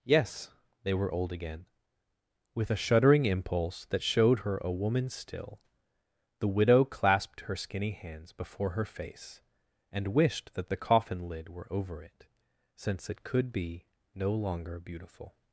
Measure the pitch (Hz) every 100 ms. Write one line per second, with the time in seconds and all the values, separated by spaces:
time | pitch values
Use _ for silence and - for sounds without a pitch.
0 | 120 156 117 - - _ _ _ 98 95
1 | 98 87 90 90 82 80 90 _ _ _
2 | _ _ _ _ _ - 107 110 - 113
3 | 131 147 123 92 - 87 85 - - 95
4 | - - 113 117 104 95 90 90 104 123
5 | 131 - - 87 85 - _ _ _ _
6 | _ _ _ _ 104 98 107 123 135 -
7 | 98 98 - - - 95 - 98 107 101
8 | 85 78 85 - 87 - 98 87 110 -
9 | - - - - _ _ _ _ _ 101
10 | 98 117 160 - - - 90 95 - 117
11 | - 90 87 82 82 87 - 98 95 80
12 | 78 _ _ _ _ _ _ _ - 92
13 | - - - 127 127 98 87 85 _ _
14 | _ 95 95 110 101 87 85 85 90 85
15 | 95 _ 107 _ _